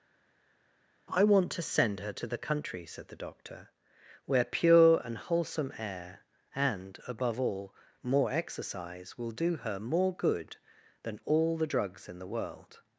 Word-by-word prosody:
"I 185 - +4
want 200 -3 +6
to 170 - -3
send 100 - +1
her 105 0 -5
to 120 - -6
the 120 - -3
country," 150 - -4
said - - -12
the - - -13
doctor, - - -12 0.6
"where 130 -3 +3
pure 165 -1 +7
and 115 -2 -6
wholesome 165 -3 -2
air, 95 -4 -7 0.3
and, 100 -9 -2
above 125 -1 -2
all, 100 -6 -2 0.3
more 135 +3 +2
exercise, 90 - -5
will 120 -1 -5
do 165 +8 -1
her 110 -8 -5
more 175 - 0
good 85 - -1 0.5
than 110 -2 -7
all 160 +1 +2
the 160 -1 0
drugs 95 -7 -3
in 90 - -10
the 90 0 -10
world." - - -7
120 Hz, 150 wpm, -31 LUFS, 100-165 Hz, 0.6 s, pure